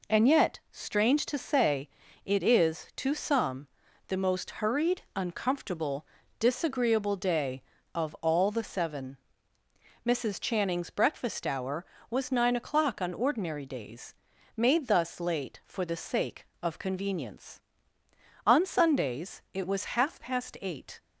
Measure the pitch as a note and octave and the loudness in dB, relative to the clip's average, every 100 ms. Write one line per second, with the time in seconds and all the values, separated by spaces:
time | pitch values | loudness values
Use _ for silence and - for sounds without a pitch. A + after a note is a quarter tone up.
0 | - G#3+ A#3 D#4 G#3+ - _ - - - | 2 4 6 6 4 -2 _ -16 -4 0
1 | A3 D4 - C#4 - C#4+ F3 C#3 D3 _ | 2 2 0 -6 0 2 4 2 -6 _
2 | - - - G3 F#3+ A#3 D#3+ D#3+ - - | -20 -18 -2 0 4 4 4 0 -12 -4
3 | C4 D4+ - C#4 D3+ B2+ D3 _ _ _ | -2 -2 0 0 0 -4 -12 _ _ _
4 | - F#3+ F#3+ F#3 - - G#3+ C4+ E4 F4+ | -6 0 0 0 -6 -4 -2 0 0 -2
5 | - - F3+ - - C#4+ - E3 D3+ C#3 | -4 -4 -4 -2 -2 -2 -4 -4 -2 -4
6 | _ _ _ _ A3+ - D#4+ B3 A#3+ A3 | _ _ _ _ 0 2 -4 0 2 2
7 | G3+ G3 F#3 E3 C#3 C3 _ _ _ E3+ | 0 0 0 0 0 -6 _ _ _ -4
8 | D#3 - D#3+ E3 G3 G#3+ A3 - E3 D3 | -4 -2 0 4 2 0 -4 -4 -2 -4
9 | C3 C3+ _ _ _ _ _ _ _ _ | -8 -12 _ _ _ _ _ _ _ _
10 | A#3 B3 A3 F#3+ - A3 G3 F3 E3+ - | -2 0 0 -4 -2 0 2 0 -2 2
11 | B3 - A#3 - D#3+ C3+ B2+ D3+ - - | 0 2 -6 -4 -4 -4 -4 -6 -8 -20
12 | - B3 C4 B3 A#3+ A#3+ - D4+ D4+ - | -4 -4 0 2 2 0 0 2 2 0
13 | F3+ C#3+ C4 A#3 E3+ D3+ C#3 C3 G#2 A#2 | -4 0 -2 0 -4 -4 -6 -8 -8 -14
14 | - _ _ _ _ - A#3 D#4+ C4 F#3+ | -16 _ _ _ _ 0 2 2 4 2
15 | E3 - F3 D#3+ C3+ - _ - E3+ E3+ | 2 -4 -2 -2 -4 -12 _ -6 -4 -4
16 | - A#3+ C#3 - - _ E3+ - F#3+ F#3 | -2 -2 -2 -6 -20 _ -6 -4 -4 -2
17 | G3 F#3 A#2+ - - - _ _ _ _ | -2 -4 -6 -10 -20 -20 _ _ _ _
18 | _ _ _ - - C4+ F#4+ - E4 C#4 | _ _ _ -2 4 4 4 4 4 4
19 | C#3+ B2 F#3 - _ - F3+ G3 - - | 2 -2 -8 -14 _ -6 -2 -4 -2 0
20 | C4 - - B3+ - - F#3+ D#3 - - | -2 -2 -6 -6 -6 -8 -8 -8 -10 -18
21 | _ _ | _ _